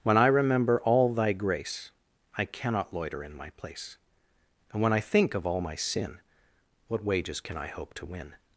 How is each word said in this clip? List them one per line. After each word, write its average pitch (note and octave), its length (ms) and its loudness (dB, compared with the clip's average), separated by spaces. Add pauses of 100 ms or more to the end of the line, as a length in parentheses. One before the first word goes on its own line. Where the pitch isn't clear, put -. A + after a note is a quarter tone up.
When G#2+ 140 6
I A#2+ 100 8
remember C3 540 4
all A#2+ 320 4
Thy A2 200 2
grace, F#2+ 580 -4 (460)
I G#2 80 -2
cannot G#2+ 480 -4
loiter D2+ 300 -6
in D2 120 -12
my D2+ 160 -12
place: - 460 -14 (760)
And G#2+ 80 -2
when A2 120 4
I A2 60 4
think F#3 360 2
of F2+ 120 -4
all F2 140 0
my D#2+ 180 -4
sin, - 440 -6 (680)
What G#2+ 160 -4
wages F#2 360 -2
can - 180 -10
I D2 100 -8
hope - 280 -12
to - 100 -12
win? D#2+ 280 -12 (220)